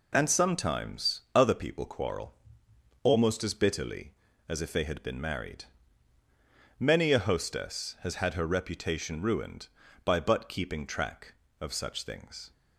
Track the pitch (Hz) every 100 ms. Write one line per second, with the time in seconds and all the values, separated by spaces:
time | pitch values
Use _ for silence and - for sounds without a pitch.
0 | _ 135 147 - 185 170 90 62 55 50
1 | - - _ - 120 95 - - 62 -
2 | 64 50 57 _ - - _ - _ _
3 | 123 127 113 107 107 - 101 - 62 50
4 | 71 _ _ _ - 80 82 87 76 76
5 | 64 64 78 69 50 - - _ _ _
6 | _ _ _ _ _ _ _ _ 131 165
7 | 160 131 101 87 - 60 50 - - -
8 | 90 - 92 87 82 90 - 85 - 80
9 | - 80 104 90 50 50 - _ - -
10 | - 87 80 107 - - 87 78 73 -
11 | 69 - - _ _ _ 76 - 58 -
12 | - 50 - - - _ _